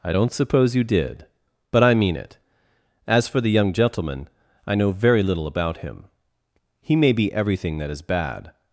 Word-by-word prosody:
"I - - -4
don't 115 +6 +1
suppose 130 -3 +2
you 125 - +3
did, 115 -3 -2 0.4
but 115 - +5
I 120 -1 +7
mean 100 -7 +1
it. - - -15 0.7
As 115 +1 +3
for 130 - -1
the 110 -2 0
young 105 -3 +2
gentleman, 80 - -2 0.4
I 105 - -1
know 100 -1 +1
very 110 +2 +3
little 90 -5 -3
about 85 +2 -4
him. - - -13 0.8
He 155 - 0
may 145 -5 +5
be 110 -3 -1
everything 95 -7 -3
that 75 -1 -7
is 75 0 -9
bad." 85 -6 -5
105 Hz, 185 wpm, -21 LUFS, 85-120 Hz, 0.8 s, I